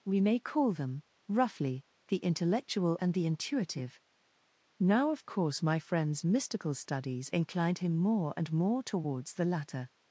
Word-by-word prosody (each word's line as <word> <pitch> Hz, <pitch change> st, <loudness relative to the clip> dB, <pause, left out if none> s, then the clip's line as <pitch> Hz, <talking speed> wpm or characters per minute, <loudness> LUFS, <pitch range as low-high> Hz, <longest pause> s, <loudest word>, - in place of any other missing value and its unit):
We 195 Hz, -1 st, +2 dB
may 210 Hz, +5 st, +5 dB
call 280 Hz, 0 st, +2 dB
them, 140 Hz, -4 st, -5 dB, 0.2 s
roughly, 160 Hz, -, 0 dB, 0.2 s
the 195 Hz, -, +1 dB
intellectual 175 Hz, -, +1 dB
and 180 Hz, -1 st, +1 dB
the 180 Hz, -2 st, 0 dB
intuitive. 160 Hz, -, -2 dB, 0.8 s
Now 215 Hz, +11 st, +5 dB
of 305 Hz, -, -4 dB
course 165 Hz, -6 st, -1 dB
my 160 Hz, 0 st, +3 dB
friend's 155 Hz, -4 st, -1 dB
mystical 190 Hz, -, +1 dB
studies 130 Hz, 0 st, -5 dB
inclined 170 Hz, +1 st, +1 dB
him 170 Hz, -2 st, 0 dB
more 185 Hz, -4 st, +2 dB
and 160 Hz, -2 st, -3 dB
more 200 Hz, +11 st, +2 dB
towards 150 Hz, -, -3 dB
the 175 Hz, -2 st, -1 dB
latter. 150 Hz, -7 st, -3 dB
170 Hz, 150 wpm, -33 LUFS, 150-200 Hz, 0.8 s, may